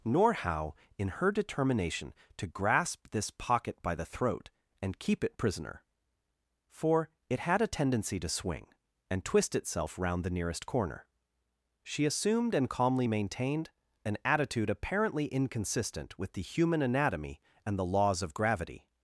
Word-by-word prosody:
Nor 195 Hz, -, +6 dB
how, 75 Hz, -, -2 dB, 0.2 s
in 100 Hz, -, -1 dB
her 185 Hz, -, +2 dB
determination 135 Hz, -, 0 dB, 0.2 s
to -, -, -5 dB
grasp -, -, +2 dB
this -, -, -2 dB
pocket -, -, -1 dB
by -, -, -1 dB
the -, -, -6 dB
throat -, -, -2 dB, 0.3 s
and 95 Hz, -1 st, -4 dB
keep 210 Hz, 0 st, 0 dB
it 440 Hz, -, -2 dB
prisoner -, -, -3 dB, 0.8 s
(for 160 Hz, -1 st, +2 dB, 0.2 s
it 125 Hz, +1 st, 0 dB
had 180 Hz, +5 st, +3 dB
a 225 Hz, -, +5 dB
tendency 130 Hz, -, 0 dB
to -, -, -5 dB
swing, -, -, -2 dB, 0.4 s
and 95 Hz, 0 st, -2 dB
twist 210 Hz, -2 st, +3 dB
itself 80 Hz, 0 st, -2 dB
round 90 Hz, -1 st, 0 dB
the 90 Hz, -1 st, -2 dB
nearest 85 Hz, -1 st, -3 dB
corner), -, -, -2 dB, 0.8 s
she 150 Hz, -, 0 dB
assumed 215 Hz, +9 st, +3 dB
and 130 Hz, -, +4 dB
calmly 125 Hz, +1 st, +3 dB
maintained, 125 Hz, +8 st, -1 dB, 0.3 s
an 105 Hz, -1 st, -1 dB
attitude 130 Hz, -6 st, +2 dB
apparently 155 Hz, -, 0 dB
inconsistent 130 Hz, -, -2 dB
with 95 Hz, +1 st, -6 dB
the 95 Hz, -, -6 dB
human 165 Hz, -, +2 dB
anatomy 125 Hz, -, +1 dB, 0.2 s
and 100 Hz, -2 st, -1 dB
the 95 Hz, -, 0 dB
laws 100 Hz, 0 st, +3 dB
of 90 Hz, -5 st, -5 dB
gravity. 110 Hz, -7 st, -1 dB
125 Hz, 150 wpm, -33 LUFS, 95-160 Hz, 0.8 s, Nor